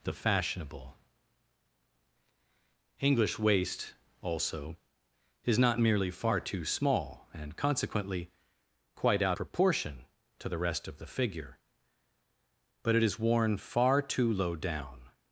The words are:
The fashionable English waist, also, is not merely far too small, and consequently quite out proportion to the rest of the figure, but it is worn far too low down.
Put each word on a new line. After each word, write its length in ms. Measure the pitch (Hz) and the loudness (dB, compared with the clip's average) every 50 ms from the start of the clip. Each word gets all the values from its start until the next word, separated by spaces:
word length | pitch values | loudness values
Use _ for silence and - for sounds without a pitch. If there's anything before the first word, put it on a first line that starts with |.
| - | -2
The 100 | 95 80 | -4 -6
fashionable 800 | - - 113 101 95 87 - - 92 80 69 69 67 65 67 - - _ _ _ _ _ _ _ _ _ _ _ _ _ _ _ _ _ _ _ _ _ _ _ _ _ _ _ _ _ _ _ _ _ _ _ _ _ _ _ _ | 0 2 2 2 2 2 0 -4 -6 -6 -8 -10 -12 -12 -14 -16 -18 _ _ _ _ _ _ _ _ _ _ _ _ _ _ _ _ _ _ _ _ _ _ _ _ _ _ _ _ _ _ _ _ _ _ _ _ _ _ _ _
English 360 | 131 139 139 117 110 92 - | 2 4 4 4 4 2 0
waist, 560 | - 110 107 104 95 90 - - - - - - _ _ _ _ _ - | 2 4 4 4 4 2 0 -4 -8 -10 -14 -14 _ _ _ _ _ -4
also, 520 | 90 82 80 - - - 78 71 76 78 _ _ _ _ _ _ _ _ _ _ _ _ _ _ | -4 -2 -2 -2 -4 -4 -6 -6 -8 -10 _ _ _ _ _ _ _ _ _ _ _ _ _ _
is 140 | 123 110 110 | 0 2 4
not 200 | 127 123 113 120 | 4 4 4 4
merely 300 | 117 113 107 101 95 92 | 4 4 4 4 2 0
far 300 | 87 - - 113 107 92 | -2 -2 0 0 0 0
too 260 | - - - 92 78 | -2 -4 -4 -4 -4
small, 600 | - - - 143 143 131 92 76 67 - - - _ - | -4 -2 0 0 2 2 0 -2 -4 -12 -16 -18 _ -10
and 220 | 82 76 73 76 | -10 -10 -8 -6
consequently 760 | - - 147 139 - - 101 - 107 98 98 95 90 85 - _ _ _ _ _ _ _ _ _ _ _ _ _ | -2 -2 0 0 0 -4 -2 -2 -4 -2 -2 -4 -4 -4 -8 _ _ _ _ _ _ _ _ _ _ _ _ _
quite 260 | - - 123 107 95 | 0 2 2 2 4
out 160 | 95 95 90 | 2 0 0
proportion 680 | - 95 - - - 185 190 165 - - 78 71 62 - _ _ _ _ _ _ _ | -2 -4 -6 0 2 2 2 2 0 -6 -8 -10 -10 -16 _ _ _ _ _ _ _
to 80 | - | -6
the 120 | 92 85 82 | -4 -2 0
rest 280 | 87 87 80 - - | 0 -2 -2 -4 -8
of 120 | - 73 - | -10 -12 -12
the 80 | - | -14
figure, 500 | - - - 127 107 85 82 71 67 65 _ _ _ _ _ _ _ _ _ _ _ _ _ _ _ _ _ _ _ _ _ _ _ _ _ _ | -8 -2 -2 -2 -2 -2 -8 -10 -10 -16 _ _ _ _ _ _ _ _ _ _ _ _ _ _ _ _ _ _ _ _ _ _ _ _ _ _
but 100 | 113 113 | 2 2
it 80 | 113 | 4
is 160 | 113 107 92 - | 2 2 0 0
worn 380 | 110 113 117 117 113 110 104 | 0 2 2 4 2 2 0
far 440 | 92 - - - 120 123 127 135 143 | -2 -4 -4 0 2 4 4 4 2
too 320 | 139 - - - 123 117 | 0 -2 0 0 2 2
low 220 | 107 95 92 87 85 | 2 0 0 0 -2
down. 540 | 80 85 87 78 76 69 67 64 62 62 - _ _ _ _ | -2 -4 -4 -4 -4 -6 -8 -12 -16 -20 -20 _ _ _ _